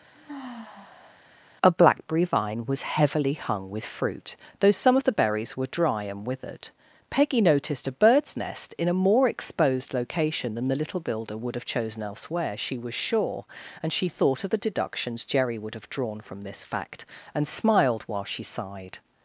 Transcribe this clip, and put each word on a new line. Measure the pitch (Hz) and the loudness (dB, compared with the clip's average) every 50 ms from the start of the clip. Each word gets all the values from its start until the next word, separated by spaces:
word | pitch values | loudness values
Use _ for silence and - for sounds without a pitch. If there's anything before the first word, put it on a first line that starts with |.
| _ - _ - - 302 285 277 262 247 240 233 220 214 - 208 196 - - - - - - _ _ _ - _ - _ _ _ | _ -20 _ -20 -16 -14 -12 -12 -12 -12 -12 -14 -14 -14 -16 -18 -20 -20 -20 -20 -20 -20 -20 _ _ _ -20 _ -20 _ _ _
A | - 185 | 4 4
blackberry | 175 - 175 139 - - - - 160 165 180 | 6 8 6 6 6 4 -4 -2 0 0 0
vine | 170 - 113 104 104 107 117 117 | 2 2 0 0 0 -4 -4 -2
was | 117 135 135 - - - | -2 -2 -2 -4 -4 2
heavily | - 156 143 - 156 139 135 147 | 2 2 4 4 0 0 0 -2
hung | - - - 110 95 95 95 | -2 -2 -4 -2 -2 -4 -6
with | 101 110 - | -6 -6 -6
fruit, | - - - 139 107 87 - _ - - _ - - - _ | -8 -6 -2 -2 -2 -2 -4 _ -10 -10 _ -18 -20 -4 _
though | - 202 | 4 4
some | 208 - - 254 247 | 4 6 4 6 4
of | 269 | 6
the | - - | 2 2
berries | 214 - 123 107 107 107 113 - - | 2 4 2 2 2 0 -2 -4 -2
were | 131 131 | -4 -4
dry | 131 - 170 170 147 117 107 104 | -4 0 0 2 2 2 0 -4
and | 101 101 101 104 | -6 -6 -6 -4
withered. | 120 131 - - - - - - - _ _ _ _ _ _ _ _ | -6 -6 -6 -6 -12 -12 -12 -14 -18 _ _ _ _ _ _ _ _
Peggy | - - 294 - - 240 | 2 2 2 4 4 4
noticed | 208 180 147 143 - - 147 - - 139 | 6 6 6 4 2 -2 -4 -4 -4 -6
a | |
bird's | 131 _ 208 220 247 294 - - - | 2 _ 6 6 6 6 2 0 -6
nest | - - 90 - - - - - - | -4 -6 -6 -4 -6 -8 -8 -4 -2
in | 170 | -2
a | 175 | 0
more | 175 185 185 190 208 247 269 | 2 2 4 4 4 4 4
exposed | 240 - - - - - - 160 139 131 131 - - | 2 0 -2 -4 -4 2 2 2 2 4 0 -2 -2
location | - 127 123 _ - 175 156 156 156 - - 117 107 | -2 -4 -4 _ -2 -2 0 0 -2 -2 -4 -4 -4
than | 117 123 131 | -2 0 0
the | 135 | 0
little | 139 156 - - 180 | 0 -2 -4 -4 -6
builder | 165 - 113 110 113 - 107 | -4 -2 -4 -4 -4 -6 -8
would | 110 117 123 110 | -6 -6 -4 -4
have | 120 - | -6 -6
chosen | - - 127 113 110 107 110 | -4 -2 -2 -2 -2 -4 -4
elsewhere, | 107 104 104 - - - 160 175 160 113 104 | -6 -6 -6 -8 -8 -4 -4 -2 -2 -2 -4
she | 107 - - 139 120 | -4 -4 -4 -4 -4
was | 117 120 117 | -4 -6 -4
sure, | - - - 226 220 185 120 95 110 - _ - - - - - - | -2 -2 0 2 2 0 0 -2 -6 -10 _ -20 -18 -18 -18 -12 -6
and | - 160 | -4 -2
she | - - 190 | -2 0 -2
thought | 175 - - 185 139 131 - - | -2 0 2 4 4 4 2 0
of | 185 | -2
the | 220 208 | -2 0
deductions | - 220 - - 95 - - - - 123 117 117 - | 0 -2 -2 -2 -4 -4 -4 -6 -6 -4 -4 -6 -4
Jerry | - - 135 131 123 117 110 | 0 0 0 2 0 -2 -6
would | 104 110 107 | -6 -8 -10
have | 110 - _ | -10 -10 _
drawn | - 143 127 110 107 107 | -4 -4 -4 -4 -4 -8
from | - - 104 101 101 | -10 -12 -12 -10 -10
this | 98 98 - | -6 -4 -4
fact, | - - 120 101 - - - - - - - - - - _ | -4 -2 -4 -6 -4 -6 -12 -16 -14 -16 -16 -20 -20 -6 _
and | 135 151 - | -2 -2 0
smiled | - - - 220 214 196 151 127 113 110 - | -2 2 2 4 6 6 4 4 2 -2 -4
while | - 107 101 98 | -4 -4 -4 -4
she | - - - | -4 -6 -6
sighed. | 110 - - - 104 95 98 98 92 90 - - _ _ _ _ | -6 -6 -6 -6 -6 -6 -8 -12 -10 -12 -14 -14 _ _ _ _